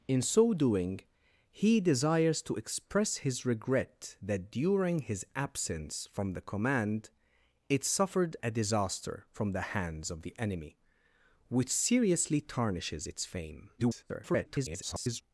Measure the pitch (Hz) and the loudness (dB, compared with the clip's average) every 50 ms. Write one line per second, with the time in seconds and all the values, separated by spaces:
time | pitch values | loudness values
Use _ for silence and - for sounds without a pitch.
0 | _ - 135 127 123 - - 220 226 233 220 156 147 123 104 92 87 90 95 95 | _ 2 2 2 2 4 6 6 6 6 6 4 4 4 4 2 2 -2 -4 -6
1 | - _ _ _ _ _ _ _ _ _ _ - 196 214 226 220 180 175 143 117 | -10 _ _ _ _ _ _ _ _ _ _ 2 4 4 4 6 4 4 4 4
2 | 147 156 165 165 160 165 156 - - - - - - - - - _ _ - 196 | 4 4 4 4 4 4 4 2 -2 -4 -4 -4 -4 -6 -8 -8 _ _ 0 0
3 | 214 - - - - 139 123 - - 127 117 110 - 127 131 123 104 - _ _ | 0 0 -2 -2 -2 -2 -2 0 0 0 0 0 0 0 2 2 0 -2 _ _
4 | - - - _ 104 95 104 95 90 104 - 113 147 185 202 196 185 175 175 160 | -16 -16 -14 _ -2 -2 -2 -2 -2 -4 -4 0 2 2 2 2 2 2 0 0
5 | 123 - 107 90 - _ _ - 139 - _ - - - 90 80 76 73 - - | -2 -2 -4 -6 -6 _ _ -6 -6 -4 _ -6 -4 -4 -4 -4 -4 -8 -8 -10
6 | - - _ - 101 98 90 82 - - - 98 107 131 139 123 104 104 107 110 | -10 -8 _ -2 -2 -2 -2 -4 -6 -6 -2 0 0 2 2 2 2 0 -2 -2
7 | - - _ _ _ _ _ _ _ _ _ _ _ _ 139 131 - - - - | -4 -10 _ _ _ _ _ _ _ _ _ _ _ _ 0 0 2 0 0 0
8 | 196 185 - 190 180 170 156 - - 120 110 117 110 104 110 107 98 95 - - | 0 0 2 0 0 0 -2 -6 -6 -4 -2 0 0 2 2 2 0 0 -4 -6
9 | - - - - - _ _ - 113 101 95 92 - - - 107 90 85 80 78 | -8 -8 -8 -10 -12 _ _ -4 -4 -2 -2 -2 -4 -2 -2 -2 -2 -2 -6 -6
10 | 78 - 87 80 - - - - 113 104 95 85 76 71 - _ _ _ _ _ | -8 -8 -8 -8 -8 -10 -6 -4 -4 -2 -2 -4 -6 -12 -16 _ _ _ _ _
11 | _ _ _ _ _ _ _ _ _ _ 117 127 123 - - - - - 240 254 | _ _ _ _ _ _ _ _ _ _ 0 0 0 2 0 -2 2 2 4 4
12 | 240 190 170 165 - - 156 147 - - - 131 117 107 92 85 - - 82 76 | 4 4 4 2 2 0 0 -2 -2 -2 -2 0 0 0 0 -2 -4 -6 -6 -6
13 | - - - - - - - 92 80 78 73 - - 107 _ - 120 123 113 - | -8 -10 -8 -8 -10 -8 -8 -8 -8 -8 -12 -16 -18 -20 _ 0 0 0 0 -2
14 | - _ - - - - 175 117 - - - 143 131 78 82 - - - - - | -8 _ -10 -10 -2 0 0 0 0 0 -4 -4 -4 -4 -6 -8 -8 -8 -8 -4
15 | - 120 117 - _ _ | -4 -4 -4 -4 _ _